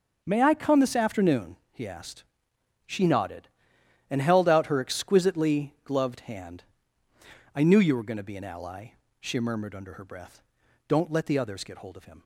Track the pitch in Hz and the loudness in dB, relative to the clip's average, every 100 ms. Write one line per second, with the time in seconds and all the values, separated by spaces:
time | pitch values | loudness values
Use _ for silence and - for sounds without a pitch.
0 | _ _ - 214 277 302 - 294 269 247 | _ _ -4 4 4 4 4 4 4 0
1 | 220 - 185 131 82 90 _ - 107 85 | -2 2 4 2 -2 -18 _ -12 -10 -10
2 | - - _ _ _ _ _ _ - - | -16 -20 _ _ _ _ _ _ -12 0
3 | 180 127 92 85 _ _ _ _ _ _ | 4 4 0 -10 _ _ _ _ _ _
4 | _ 135 139 185 175 160 151 139 127 - | _ -2 4 4 6 4 2 -4 -2 -8
5 | - 196 180 170 156 147 143 _ - 135 | 2 4 4 0 0 0 -4 _ -4 -2
6 | 131 123 - 95 87 87 _ _ _ _ | -2 -6 -14 -14 -14 -18 _ _ _ _
7 | _ _ - - _ 143 156 208 175 127 | _ _ -20 -20 _ 0 6 6 6 0
8 | 107 107 101 98 98 87 87 92 113 _ | -4 -10 -10 -12 -12 -12 -12 -14 -18 _
9 | _ _ - 131 117 110 104 98 95 92 | _ _ -8 -4 -4 -4 -8 -12 -16 -16
10 | 95 92 90 - _ _ _ _ _ 147 | -16 -18 -18 -20 _ _ _ _ _ 0
11 | 175 160 156 139 110 98 - 90 98 92 | 0 -4 -2 -4 -4 -10 -14 -14 -16 -18
12 | - 80 | -20 -20